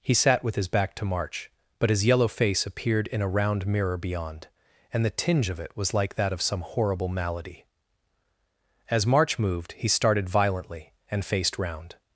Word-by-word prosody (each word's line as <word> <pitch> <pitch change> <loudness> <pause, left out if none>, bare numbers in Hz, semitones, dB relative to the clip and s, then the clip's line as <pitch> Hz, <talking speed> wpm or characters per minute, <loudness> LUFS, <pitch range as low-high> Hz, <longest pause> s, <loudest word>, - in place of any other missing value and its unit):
He 130 - +2
sat 125 +2 +5
with 115 -4 -3
his 100 -3 -1
back 100 0 0
to 105 - -6
March, 90 -5 -5 0.3
but 115 - +2
his 105 -1 +3
yellow 125 -1 +6
face 105 -4 +1
appeared 110 +2 -1
in 110 - -3
a 100 - 0
round 100 0 0
mirror 100 -3 0
beyond 85 -3 -7 0.5
and 115 -1 +1
the - - +2
tinge 140 - +1
of 90 -3 -6
it - - -11
was 100 -3 -1
like 100 -2 0
that 100 -3 0
of 90 - -6
some 95 +1 0
horrible 95 0 -2
malady. 85 -2 -6 1.2
As 115 -3 +2
March 140 +5 +4
moved 90 -5 -2
he 115 - -4
started 105 -2 +3
violently 90 -5 -1 0.2
and 105 -1 -2
faced 90 -3 0
round. 85 -3 -7
100 Hz, 190 wpm, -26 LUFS, 90-110 Hz, 1.2 s, yellow